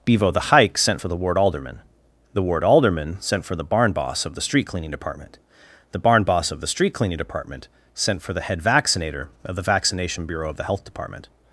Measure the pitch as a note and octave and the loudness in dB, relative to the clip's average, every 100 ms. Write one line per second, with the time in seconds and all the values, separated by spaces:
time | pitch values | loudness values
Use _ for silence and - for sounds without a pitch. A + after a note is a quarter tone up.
0 | - A2+ G2 F2 - D3+ G#2+ - - G2+ | 4 4 4 2 6 6 6 2 0 0
1 | F#2+ F2 F#2 F2 G2 D2+ C2 - - _ | -4 -2 0 2 2 0 -10 -16 -20 _
2 | _ _ _ G2+ F2+ E2 F2 D3 A#2+ E2 | _ _ _ -2 0 2 6 6 6 0
3 | D2+ F#2+ - G2+ - F2 D#2 G#2+ A#2 E2 | -6 -8 -4 -4 -4 -8 -2 2 2 0
4 | C2+ C2 D#2+ D2 - C#3 - F#2 D#2+ C#2+ | -4 -4 -6 -6 -2 0 0 -8 -8 -8
5 | D2+ C#2+ C#2+ - _ _ - - _ F#2+ | -8 -10 -16 -20 _ _ -20 -20 _ 0
6 | A#2 A2+ F#2+ F2+ - D2+ D#2 - F#3+ - | 4 6 6 0 0 -6 -8 -2 -2 0
7 | G2+ D#2+ - D#2 - C#2 - _ _ - | -4 -2 -6 -8 -10 -16 -16 _ _ -4
8 | - F#2 - F2 - F2+ F#2+ C#3 - F#2+ | -4 -4 -4 -8 -4 -2 2 2 2 -2
9 | D#2 C#2+ C2+ _ - F#2 F2+ G2 - F#2 | -2 -6 -10 _ -8 -4 0 0 0 -2
10 | F2+ - D#2+ D#2+ D#2 D2+ D#2+ G2+ - - | -4 -4 -6 -4 -6 -6 -4 -4 -6 -12
11 | - - - _ _ | -12 -12 -18 _ _